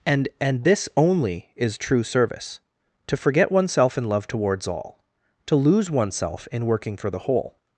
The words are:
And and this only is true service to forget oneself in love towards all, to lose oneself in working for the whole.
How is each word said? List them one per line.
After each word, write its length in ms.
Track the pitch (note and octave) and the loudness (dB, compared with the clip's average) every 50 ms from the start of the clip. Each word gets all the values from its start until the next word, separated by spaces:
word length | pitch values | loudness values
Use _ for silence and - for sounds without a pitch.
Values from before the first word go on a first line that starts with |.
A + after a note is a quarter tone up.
| _ | _
And 240 | - C#3+ C#3 C3 - _ _ | 0 0 0 0 -4 _ _
and 260 | C#3 C3+ C3+ B2 | -2 -2 -2 2
this 260 | A#2+ E3+ G3+ G3+ - - _ | 4 2 2 2 0 -2 _
only 560 | C3+ D3+ F3 F#3+ F3+ C3+ G2 F2 E2+ - _ _ | 2 4 4 4 2 0 -2 -4 -6 -10 _ _
is 220 | - A#2+ A#2 G#2+ | -4 -2 -2 -2
true 260 | - - - C3+ A#2+ | -6 -2 0 0 0
service 580 | A2 - - B2+ A#2+ G#2+ - - - - - - _ _ _ _ _ _ _ _ _ | 0 0 2 0 0 0 -2 -12 -12 -16 -16 -18 _ _ _ _ _ _ _ _ _
to 100 | - C#3+ | -6 -6
forget 340 | - - D3 C3 D#3 G3 - | 0 0 2 4 4 2 4
oneself 460 | F#3 F#3+ F#3 F3+ - D3+ B2+ B2+ - | 2 0 0 2 2 2 2 2 2
in 80 | C3+ B2 | -2 -2
love 220 | G#2+ G#2 G#2 G2+ | 0 -2 -2 -2
towards 400 | - - A2+ G#2 G2 G2 G2 - | -4 -4 -2 0 0 -2 -2 -4
all, 360 | F#2+ F2 D2+ - - _ _ _ _ _ _ _ _ _ _ _ | -6 -6 -6 -10 -14 _ _ _ _ _ _ _ _ _ _ _
to 80 | - D#3+ | 0 2
lose 360 | C#3 C3+ D3 F#3 A3 G#3 F3+ | 4 4 4 4 4 2 0
oneself 560 | D#3 C3 A2 G2 F#2 - F#2 E2 E2 - - - | 0 0 0 0 -2 -4 -6 -6 -6 -10 -12 -8
in 140 | - A#2 A#2 | -6 -4 0
working 300 | A2+ A2+ G#2+ - A2+ G#2 | 0 0 0 -2 -6 -8
for 140 | - - G2+ | -6 -6 -6
the 80 | - F#2+ | -6 -4
whole. 400 | - - C3 A2+ - - _ _ _ _ _ | -2 0 -2 -2 -2 -4 _ _ _ _ _